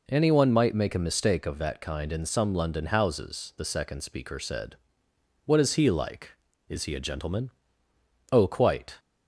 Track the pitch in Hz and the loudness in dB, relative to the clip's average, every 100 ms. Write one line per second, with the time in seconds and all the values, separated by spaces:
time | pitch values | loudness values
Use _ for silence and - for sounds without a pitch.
0 | - 135 160 151 135 117 120 107 101 92 | -2 2 4 6 6 6 4 2 0 0
1 | 82 - 110 87 85 73 76 - - 76 | -2 0 0 0 -2 -4 -6 -6 -6 -6
2 | 76 80 80 - 104 92 82 80 76 110 | -4 -4 -4 -2 0 0 -2 -4 -2 0
3 | 98 71 - - - - - - 73 69 | 0 -2 -10 -12 -14 -10 -6 -6 -6 -10
4 | - - - 69 - 58 53 - _ _ | -10 -12 -10 -10 -8 -8 -8 -16 _ _
5 | _ _ _ _ - 151 135 - 143 80 | _ _ _ _ 2 4 4 4 4 4
6 | 62 - - _ _ _ _ 76 - 67 | -2 -8 -20 _ _ _ _ -8 -6 -6
7 | 67 69 80 101 131 _ _ _ _ _ | -6 -6 -4 -4 -6 _ _ _ _ _
8 | _ _ _ 127 95 - 117 71 - - | _ _ _ 4 4 4 2 2 -8 -20
9 | _ _ | _ _